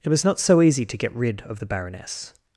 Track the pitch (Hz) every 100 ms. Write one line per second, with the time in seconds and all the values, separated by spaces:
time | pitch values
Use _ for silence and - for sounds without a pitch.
0 | 151 151 190 196 - 170 165 135 110 104
1 | 120 120 120 104 - 104 101 98 90 92
2 | - - - _ _